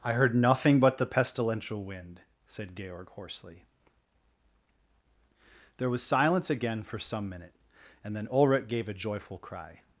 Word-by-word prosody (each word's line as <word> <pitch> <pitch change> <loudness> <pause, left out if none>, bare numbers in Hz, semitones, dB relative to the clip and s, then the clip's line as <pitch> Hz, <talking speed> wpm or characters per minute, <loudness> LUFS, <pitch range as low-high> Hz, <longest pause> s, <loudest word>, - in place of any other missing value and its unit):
"I 120 - -1
heard 125 0 +3
nothing 130 +4 +5
but 130 0 +5
the 130 - 0
pestilential 115 -4 -2
wind," 90 -2 -15 0.3
said 95 -4 -12
Georg 90 -2 -13
hoarsely. - - -13 2.2
There 125 0 -2
was 125 0 -1
silence 175 +7 +3
again 120 -6 -3
for 110 0 -11
some 105 -1 -5
minute, 90 -1 -16 0.5
and 105 +1 -9
then 105 +1 -8
Ulrich 135 -1 +3
gave 115 -1 -5
a - - -7
joyful 105 +1 -8
cry. - - -16
115 Hz, 145 wpm, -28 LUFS, 100-130 Hz, 2.2 s, nothing